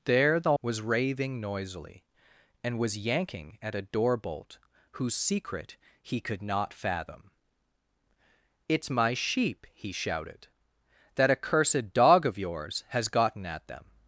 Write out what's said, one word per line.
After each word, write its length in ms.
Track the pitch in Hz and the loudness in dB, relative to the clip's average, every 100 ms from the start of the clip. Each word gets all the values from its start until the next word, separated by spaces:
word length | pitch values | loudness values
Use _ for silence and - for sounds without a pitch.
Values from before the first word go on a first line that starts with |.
There 340 | - 123 143 165 | 2 4 4 2
the 140 | 165 143 | 2 2
Was 200 | 117 110 | 0 -4
raving 580 | 110 117 131 131 135 127 | 0 0 0 -2 -4 -4
noisily 640 | 104 98 95 92 80 - _ _ _ _ _ _ | -4 -4 -6 -10 -12 -16 _ _ _ _ _ _
and 160 | 123 117 | -4 0
was 180 | 113 104 | -2 0
yanking 600 | 107 139 185 92 76 - | 0 0 -2 -8 -14 -10
at 120 | 107 | -6
a 80 | 104 | -6
door 340 | 98 110 120 120 | -2 0 2 2
bolt 420 | 95 78 101 - _ _ _ | -2 -8 -12 -20 _ _ _
whose 220 | - 127 | -6 -4
secret 640 | - - 202 - 85 - - _ _ | -2 -2 -2 -4 -10 -10 -20 _ _
he 160 | - 123 | -6 -6
could 240 | - 98 | -4 -6
not 300 | 104 101 104 | -2 -2 -2
fathom. 580 | - 104 87 78 76 - _ _ _ _ _ _ _ _ _ _ _ _ _ - | -4 -4 -4 -6 -14 -20 _ _ _ _ _ _ _ _ _ _ _ _ _ -2
"It's 240 | 156 - | -2 0
my 220 | 127 117 | 2 2
sheep!" 520 | 120 - 262 214 - - | 0 -2 0 0 -2 -16
he 200 | _ 104 | _ -10
shouted. 560 | 87 104 80 80 - - _ _ _ _ _ _ | -6 -4 -4 -6 -14 -20 _ _ _ _ _ _
"That 160 | - 135 | 2 4
accursed 600 | 135 - 156 151 143 104 | 4 2 2 4 2 0
dog 320 | 123 127 180 | 6 8 8
of 120 | 139 98 | 4 -2
yours 460 | 90 82 76 - - | -6 -6 -6 -10 -4
has 200 | 127 110 | -4 0
gotten 380 | 117 113 104 90 | 2 2 0 -10
at 200 | 80 - | -10 -10
them. 240 | 64 - _ | -16 -16 _